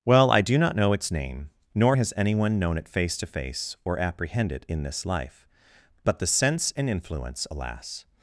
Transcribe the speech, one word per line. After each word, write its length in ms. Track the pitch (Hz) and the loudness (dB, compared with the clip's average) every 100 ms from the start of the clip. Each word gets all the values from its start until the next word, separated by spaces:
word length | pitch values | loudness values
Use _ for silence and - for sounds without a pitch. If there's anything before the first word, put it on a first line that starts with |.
Well, 280 | - 127 131 | 6 6 8
I 100 | 107 | 4
do 160 | 98 139 | 4 2
not 180 | 165 | 2
know 180 | - 101 | 2 2
its 180 | 101 - | 2 -2
name, 400 | 80 67 64 73 _ _ | -4 -4 -8 -12 _ _
nor 220 | 107 120 | 2 4
has 180 | 135 113 - | 4 0 0
anyone 420 | 104 107 107 107 | 2 2 2 2
known 200 | 87 80 | 0 -2
it 100 | - | -4
face 280 | 95 87 - | -2 -2 -4
to 100 | 85 | -6
face 500 | 78 65 67 - - | -6 -6 -8 -10 -8
or 140 | 90 90 | -6 -2
apprehend 540 | 90 - 82 120 104 | -2 -4 -4 -2 -2
it 120 | 65 - | -4 -6
in 160 | 80 | -6
this 200 | 71 - | -4 -6
life, 440 | 92 90 65 _ _ _ _ - _ _ | -4 -4 -6 _ _ _ _ -20 _ _
but 160 | - 101 | -2 0
the 60 | 92 | -2
sense 460 | - 131 165 - - | 0 0 0 -4 -4
and 120 | 135 | -2
influence 580 | 95 - 76 62 65 - | -2 -4 -8 -8 -10 -10
alas! 540 | 73 62 62 - - - _ | -8 -8 -10 -14 -16 -18 _